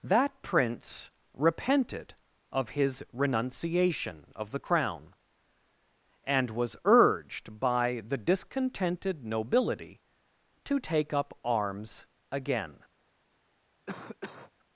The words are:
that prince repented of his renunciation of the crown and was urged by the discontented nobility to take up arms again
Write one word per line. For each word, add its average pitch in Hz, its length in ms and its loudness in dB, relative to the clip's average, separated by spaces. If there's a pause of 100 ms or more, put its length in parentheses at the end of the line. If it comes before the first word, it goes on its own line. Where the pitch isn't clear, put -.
that 254 380 2
prince - 720 0 (200)
repented 160 840 0 (360)
of 131 200 -2
his 139 320 0 (100)
renunciation 131 1200 0
of 107 160 -6
the 135 80 -4
crown 95 540 -2 (1080)
and 131 260 2
was 117 260 -2 (100)
urged 110 760 4
by 123 460 0
the 123 120 -4
discontented 190 1040 -2
nobility 113 760 0 (640)
to 285 160 -2
take 156 360 0
up 143 300 -2
arms 104 640 -2 (240)
again 123 480 -2 (2000)